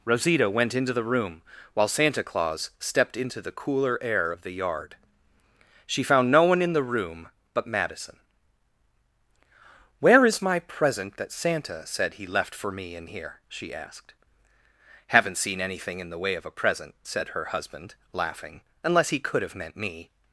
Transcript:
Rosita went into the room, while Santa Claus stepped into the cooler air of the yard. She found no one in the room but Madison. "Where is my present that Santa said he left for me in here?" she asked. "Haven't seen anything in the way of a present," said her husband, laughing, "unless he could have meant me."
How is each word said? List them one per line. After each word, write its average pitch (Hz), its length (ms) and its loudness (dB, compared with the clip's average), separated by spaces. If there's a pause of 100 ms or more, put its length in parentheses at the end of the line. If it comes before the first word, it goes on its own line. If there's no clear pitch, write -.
Rosita 120 440 4
went 113 240 2
into 127 200 -2
the 117 100 0
room, 110 400 -2 (300)
while 104 140 4
Santa 143 360 0
Claus 80 560 -4
stepped - 360 0
into 117 260 -6
the - 100 -8
cooler 135 500 -2
air 98 300 0
of 85 140 -8
the 92 100 -10
yard. 85 420 -6 (920)
She - 180 -4
found 127 260 6
no 160 140 8
one 180 180 4
in 175 100 0
the 147 100 2
room 87 460 -4 (240)
but - 140 -2
Madison. 95 540 -4 (1800)
"Where 233 260 10
is 220 160 4
my 185 200 0
present 107 560 -2
that - 160 -6
Santa 147 520 -2
said 90 300 -2
he 101 120 -12
left 95 280 -2
for 104 160 -4
me 92 240 -10
in 82 140 -12
here?" 80 400 -12
she - 260 -12
asked. - 400 -16 (920)
"Haven't 104 280 4
seen 95 240 -4
anything 92 380 -6
in 87 120 -10
the 85 80 -8
way 95 160 -2
of 82 120 -8
a 82 40 -12
present," 80 520 -2
said - 260 -6
her 82 180 -6
husband, 78 500 -8 (160)
laughing, 82 480 -6 (240)
"unless 170 240 4
he 143 100 -2
could 123 240 -2
have 92 140 -8
meant 82 180 -10
me." 85 380 -10 (200)